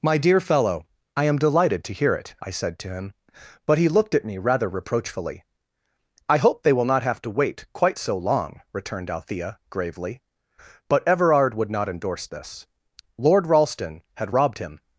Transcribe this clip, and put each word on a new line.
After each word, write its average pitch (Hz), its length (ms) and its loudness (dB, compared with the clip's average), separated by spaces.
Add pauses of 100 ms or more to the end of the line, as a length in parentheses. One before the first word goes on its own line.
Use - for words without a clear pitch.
'My 156 140 2
dear 180 220 4
fellow, 117 480 0 (280)
I 147 100 0
am 147 120 2
delighted 147 460 2
to - 100 -10
hear 120 220 0
it,' - 260 -12
I 98 100 -10
said 87 280 -6
to 95 140 -10
him; 95 200 -10 (520)
but 151 120 4
he 165 120 2
looked 190 260 2
at - 80 2
me 104 140 -8
rather 117 320 0
reproachfully." 92 720 -6 (880)
"I 151 80 4
hope 190 260 2
they 156 80 4
will 123 140 2
not 127 180 0
have 120 200 -4
to 123 60 -8
wait 110 440 -2
quite 185 260 0
so 107 180 -4
long," 92 460 -4 (100)
returned 95 380 -8
Althea, 87 480 -8 (140)
gravely. 90 500 -6 (680)
But 143 200 2
Everard 156 480 4
would 107 160 -4
not 104 180 -2
endorse 87 380 -6
this. - 400 -16 (500)
Lord 165 300 4
Ralston 123 560 0 (100)
had 104 220 -4
robbed 131 260 0
him 76 220 -10 (180)